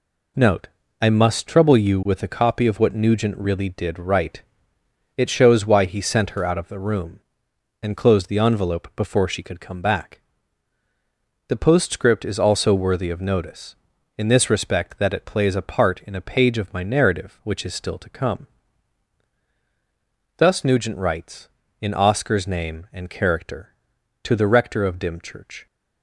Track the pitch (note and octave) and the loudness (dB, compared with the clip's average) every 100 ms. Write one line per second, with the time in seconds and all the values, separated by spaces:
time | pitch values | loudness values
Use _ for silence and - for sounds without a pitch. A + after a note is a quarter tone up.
0 | _ _ _ - A#2+ F2 - _ _ _ | _ _ _ 2 2 2 -8 _ _ _
1 | A2 A2 A2+ - - E3 D#3 B2 G2+ G2 | 2 4 4 2 0 4 6 6 4 0
2 | F#2+ F#2+ - - A#2 - A#2+ G#2 A2 G#2+ | 0 -2 -4 0 0 2 -2 2 0 2
3 | A2 A2 G#2 F#2+ G2 G2 G2 - F2 E2+ | 0 2 -2 -4 -4 -4 -4 -6 -8 -6
4 | F2+ F#2+ E2 - _ _ _ _ _ _ | -2 -2 -2 -10 _ _ _ _ _ _
5 | _ - B2+ - B2 A#2 G#2 G#2 F#2+ G2 | _ -6 -4 6 6 6 4 4 4 -4
6 | - A#2 G2+ - F2+ F2 F#2+ G2 G2 G#2 | -2 -2 -2 -4 -4 -4 -8 -10 -6 -6
7 | E2 - _ _ _ _ _ _ G#2+ G2+ | -6 -14 _ _ _ _ _ _ -8 2
8 | B2 G#2 F2+ G2+ A#2 A2 F2+ E2+ - - | 4 4 2 0 0 0 -2 -4 -8 -8
9 | G#2 G#2+ F#2 - - F2+ - F#2 G2 G2 | -4 0 -2 -4 -10 -16 -12 -4 -2 -2
10 | - _ _ _ _ _ _ _ _ _ | -4 _ _ _ _ _ _ _ _ _
11 | _ _ _ _ _ A#2+ - F3 - - | _ _ _ _ _ 0 4 2 0 0
12 | B2 A2 - G2+ G2+ G#2 A2 G2 F#2 F#2 | 2 2 -4 0 2 2 2 2 0 -2
13 | F2+ E2+ F#2+ F#2+ D#2+ - - _ _ _ | -4 -6 -4 -4 -4 -16 -20 _ _ _
14 | _ - G#2+ B2 - G#2+ - F#2 E2+ - | _ -6 2 2 4 -2 0 -4 -4 -4
15 | G2 G2 - G#2+ G2+ F#2 - - G#2 F2+ | -2 -2 -6 -2 0 -2 -6 0 0 0
16 | - G2 - - B2+ A#2 F#2+ G#2+ G2+ C3+ | -10 -12 -6 0 2 0 -6 -8 -4 2
17 | A#2 F#2 - _ G#2+ G2 F#2+ - - D#2+ | 2 0 -8 _ -8 -6 -6 -8 -10 -10
18 | - - B2+ F#2+ - _ _ _ _ _ | -14 -8 -6 -6 -12 _ _ _ _ _
19 | _ _ _ _ _ _ _ _ _ _ | _ _ _ _ _ _ _ _ _ _
20 | _ _ _ _ F#3+ G#3 C3+ B2+ A2+ D#2+ | _ _ _ _ 2 2 0 0 -2 -4
21 | F#2 E2 - - - _ _ _ G#2 F#2+ | -4 -4 -10 -20 -20 _ _ _ -6 2
22 | G2+ A2 - G#2 F#2 F2 E2 D#2+ E2+ F#2+ | 2 2 -2 -4 -2 -6 -6 -10 -14 -14
23 | F2+ - F#2+ E2 - - - _ _ _ | -14 -2 0 0 -4 -16 -16 _ _ _
24 | _ _ - A2 G#2 A#2+ - A#2 G2 F2 | _ _ -4 0 4 2 2 -4 -4 -4
25 | F2+ E2+ - - - - - _ _ _ | -8 -8 -16 -18 -18 -20 -20 _ _ _